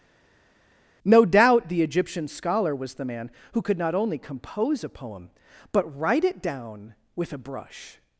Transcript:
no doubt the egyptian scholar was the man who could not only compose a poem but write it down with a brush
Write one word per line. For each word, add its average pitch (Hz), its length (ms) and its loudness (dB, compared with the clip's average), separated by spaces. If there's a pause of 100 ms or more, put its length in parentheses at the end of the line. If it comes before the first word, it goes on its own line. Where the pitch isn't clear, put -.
(1040)
no 226 220 8
doubt 220 440 6
the 170 120 0
egyptian 160 460 0
scholar 175 480 -2
was 131 200 -8
the 139 100 -8
man 120 260 -8 (220)
who 226 80 0
could 196 160 -2
not 165 180 -2
only 202 220 -2
compose 208 680 -4
a 143 60 -8
poem 101 420 -14 (400)
but 170 260 -2
write 208 280 0
it 359 160 -4
down 117 540 -10 (200)
with 170 180 -6
a 143 40 -10
brush - 640 -14 (200)